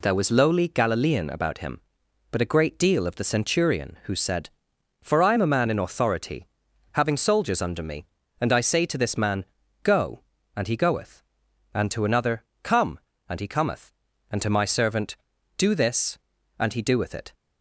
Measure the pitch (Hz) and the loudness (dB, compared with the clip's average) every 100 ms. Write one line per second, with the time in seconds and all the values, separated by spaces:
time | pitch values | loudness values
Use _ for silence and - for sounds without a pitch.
0 | 104 95 95 117 147 175 175 - 113 113 | 2 0 2 4 4 2 0 2 2 2
1 | 147 131 76 76 80 - 76 60 _ _ | 2 0 -2 -4 -4 -4 -10 -10 _ _
2 | _ _ _ 113 117 156 160 - 180 165 | _ _ _ -4 0 2 0 2 2 2
3 | 87 - 101 107 107 - 170 90 67 85 | 0 -4 -2 -2 0 0 2 0 -4 -12
4 | - 95 - 87 76 _ _ _ _ _ | -8 -4 -2 -4 -6 _ _ _ _ _
5 | - 151 190 233 170 135 117 107 92 - | 0 2 4 4 2 2 2 0 -2 -2
6 | 117 87 - 64 - _ _ _ _ - | 0 0 -6 -12 -12 _ _ _ _ -2
7 | 147 143 - 214 139 92 90 85 80 73 | 0 0 2 0 0 -2 -4 -4 -8 -10
8 | - _ _ _ 120 123 120 170 170 139 | -14 _ _ _ 2 2 2 0 0 -2
9 | 120 - 107 98 - _ _ _ - 196 | -2 0 -2 -2 -8 _ _ _ 2 2
10 | 82 58 _ _ _ - 98 113 175 92 | 0 -8 _ _ _ -6 -4 0 2 0
11 | - - _ _ _ _ _ 107 104 - | -6 -20 _ _ _ _ _ -2 -2 0
12 | 104 120 120 113 _ _ - 240 147 67 | 2 2 0 -4 _ _ 0 0 0 -6
13 | _ _ _ 90 101 151 156 - - _ | _ _ _ -8 -4 -2 -2 -4 -16 _
14 | _ _ _ 104 107 104 104 - 113 110 | _ _ _ -4 0 2 2 0 0 0
15 | 104 - _ _ _ - 196 185 120 - | -4 -10 _ _ _ -2 0 2 0 0
16 | - - _ _ _ - 110 117 107 127 | -6 -10 _ _ _ -4 -2 -2 0 0
17 | 87 - - _ _ _ | -2 -8 -14 _ _ _